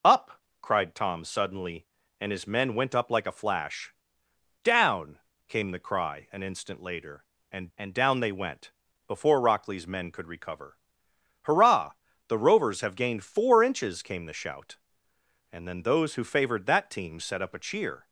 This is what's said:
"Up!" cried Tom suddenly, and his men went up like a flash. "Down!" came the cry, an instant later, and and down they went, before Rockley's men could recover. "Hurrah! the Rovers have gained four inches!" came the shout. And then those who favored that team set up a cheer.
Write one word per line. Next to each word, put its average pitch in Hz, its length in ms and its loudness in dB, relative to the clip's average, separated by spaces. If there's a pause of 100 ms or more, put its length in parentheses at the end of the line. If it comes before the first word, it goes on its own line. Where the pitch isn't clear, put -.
"Up!" - 380 4 (220)
cried 98 320 0
Tom 87 280 -2
suddenly, 90 640 -4 (340)
and 104 120 -4
his 95 160 -6
men 120 260 0
went 123 220 -2
up 120 160 0
like 113 160 2
a 92 100 -6
flash. 87 560 -4 (680)
"Down!" 123 560 2 (300)
came 101 240 -2
the 90 120 -10
cry, 78 460 -4
an 98 140 -10
instant 95 360 -10
later, 82 440 -10 (260)
and 92 260 -10
and 98 160 -10
down 127 280 2
they 110 100 -2
went, 92 400 -8 (380)
before 143 320 2
Rockley's 104 460 0
men 90 260 -6
could 82 160 -12
recover. 78 500 -12 (600)
"Hurrah! 156 540 4 (340)
the 113 100 0
Rovers 135 440 4
have 98 120 -4
gained 117 300 -2
four 226 400 6
inches!" 120 360 -2
came 87 260 -8
the 78 60 -12
shout. - 440 -12 (760)
And 85 160 -12
then 90 160 -8
those 147 320 0
who 123 80 -4
favored 120 440 0
that 180 220 2
team 82 300 -10
set 92 240 -6
up 92 100 -8
a 95 60 -14
cheer. 123 420 -8 (100)